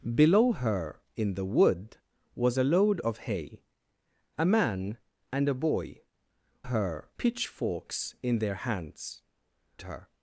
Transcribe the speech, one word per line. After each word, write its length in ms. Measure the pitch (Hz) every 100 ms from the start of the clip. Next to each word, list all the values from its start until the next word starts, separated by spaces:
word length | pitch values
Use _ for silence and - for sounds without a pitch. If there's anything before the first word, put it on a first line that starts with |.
Below 500 | - 117 156 202 247
her 460 | 160 120 98 80 - _
in 200 | - 104
the 100 | 92
wood 520 | 95 123 185 87 107 - _ _ _
was 240 | - 123 120
a 60 |
load 360 | 131 175 208 185
of 180 | 117 110
hay: 420 | - 98 73 110 _ _ _ _ _ _ _
a 100 | -
man 520 | 165 214 147 95 95 123 _ _ _
and 160 | 135 143
a 60 |
boy, 480 | 131 156 107 76 - _ _ _ _ _ _
her 460 | - 120 95 78 - -
pitchforks 1000 | 240 240 - - 113 85 - - - -
in 160 | 123 117
their 160 | 107 95
hands, 640 | 123 110 78 - - - _ _ _ _ _ -
her. 260 | 90 82 95 _